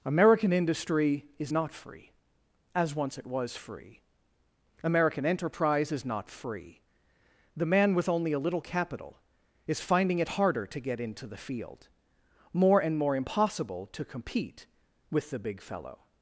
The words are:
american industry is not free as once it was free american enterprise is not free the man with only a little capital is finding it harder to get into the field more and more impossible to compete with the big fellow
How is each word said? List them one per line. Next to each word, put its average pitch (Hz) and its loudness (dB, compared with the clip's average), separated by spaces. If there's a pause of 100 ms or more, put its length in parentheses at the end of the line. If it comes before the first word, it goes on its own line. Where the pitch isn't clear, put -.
american 202 6
industry 156 2 (120)
is 147 -4
not 156 0
free - -18 (600)
as 170 0
once 143 -2
it - -14
was 127 -4
free 101 -14 (840)
american 165 2
enterprise 156 0
is 139 -4
not 110 -4
free 90 -10 (720)
the 160 -2
man 196 4
with 175 0
only 170 0
a 143 0
little 160 0
capital 147 -6 (480)
is 156 -2
finding 180 2
it 165 0
harder 160 0
to - -10
get 123 -4
into 113 -8
the 101 -12
field - -10 (640)
more 190 6
and 160 0
more 143 0
impossible 127 -2
to - -10
compete - -8 (440)
with 151 -2
the 131 -6
big 101 -6
fellow 71 -12 (180)